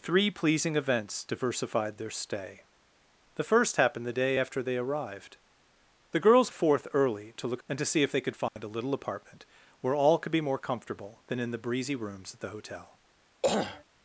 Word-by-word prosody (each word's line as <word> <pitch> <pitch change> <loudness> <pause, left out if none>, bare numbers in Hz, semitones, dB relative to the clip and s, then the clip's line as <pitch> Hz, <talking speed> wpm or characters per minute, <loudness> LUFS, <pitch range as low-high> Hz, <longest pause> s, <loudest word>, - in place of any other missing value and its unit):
Three 190 +4 +4
pleasing 155 -3 +1
events 130 -8 0
diversified 110 -3 -3
their 110 - -7
stay. - - -6 0.7
The 155 - -2
first 225 +7 +4
happened 120 -1 +3
the 120 - -4
day 130 +2 +2
after 130 0 -1
they 125 0 -2
arrived. 125 -6 -5 0.8
The 165 - +2
girls 230 +4 +7
forth 150 -6 +2
early 115 -6 +1
to 125 - -4
look 125 0 -5
and 145 - -4
to 150 - -1
see 155 -1 +4
if 135 - +3
they 140 - +1
could - - -4
find - - -5
a - - -7
little 115 +6 -3
apartment - - -9 0.4
where 130 +2 0
all 150 +3 +6
could - - -8
be 160 - +4
more 135 -3 -1
comfortable 110 -3 -8
than 125 - -3
in 120 -1 -3
the 115 - -4
breezy 125 +4 -3
rooms 100 -2 -9
at - - -27
the - - -8
hotel. 105 0 -13
130 Hz, 190 wpm, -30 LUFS, 115-150 Hz, 0.8 s, girls